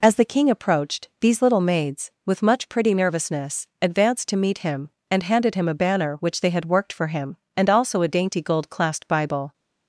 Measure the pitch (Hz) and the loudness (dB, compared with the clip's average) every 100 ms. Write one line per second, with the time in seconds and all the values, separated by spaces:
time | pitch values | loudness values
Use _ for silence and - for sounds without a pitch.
0 | 226 214 226 269 285 220 - 156 147 - | 4 4 2 2 2 2 0 0 0 -8
1 | - _ 226 226 247 220 180 175 147 139 | -12 _ 2 4 2 4 2 0 -2 -6
2 | - _ - 190 208 247 - 233 220 190 | -14 _ -4 0 2 0 -2 -2 0 2
3 | 185 165 - 151 139 - - _ 180 175 | 0 -2 -4 -6 -6 -10 -12 _ -2 2
4 | 220 247 - 196 196 196 170 139 147 _ | 0 0 -4 -2 -2 -2 -4 -6 -8 _
5 | _ 190 175 233 233 190 170 151 180 196 | _ -2 2 2 2 0 -2 0 0 0
6 | 151 147 170 - 180 175 165 185 202 - | -2 -2 -4 -2 -2 -2 0 0 0 -6
7 | 160 156 139 - _ - 190 214 254 190 | -4 -4 -6 -12 _ 0 4 4 2 0
8 | 170 175 190 175 156 160 151 - 165 156 | 0 0 0 -4 -2 -2 -2 -4 -4 -4
9 | - 156 151 143 139 _ _ _ | -2 -2 0 -4 -6 _ _ _